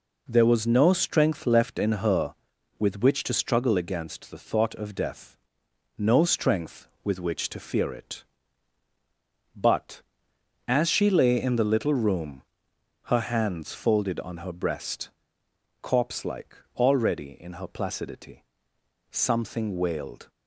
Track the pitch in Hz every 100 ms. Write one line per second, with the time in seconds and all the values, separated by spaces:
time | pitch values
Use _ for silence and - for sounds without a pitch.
0 | _ _ - 117 117 117 113 120 160 185
1 | - - 151 151 127 117 117 - 107 104
2 | 107 90 73 - _ _ _ _ 104 98
3 | 123 139 - 120 - 120 127 95 87 87
4 | 80 - - 87 - 110 110 - 104 98
5 | 78 - - _ _ _ _ _ _ -
6 | 104 127 170 - 139 95 80 - - _
7 | 104 92 87 80 - 104 - 113 80 60
8 | _ - _ _ _ _ _ _ _ _
9 | _ _ _ _ _ 104 117 85 - -
10 | _ _ _ _ _ _ - 131 170 -
11 | 208 185 127 123 127 120 107 110 147 139
12 | 107 92 78 67 _ _ _ _ _ _
13 | - 120 110 117 107 85 76 - 117 107
14 | 98 82 92 87 90 87 92 76 - -
15 | - _ _ _ _ _ _ _ - 127
16 | 120 - 90 62 - - _ - 123 139
17 | 110 80 71 - 87 87 90 - 98 -
18 | 71 67 - - _ _ _ _ _ _
19 | _ - - 117 113 117 107 90 90 80
20 | 69 58 - _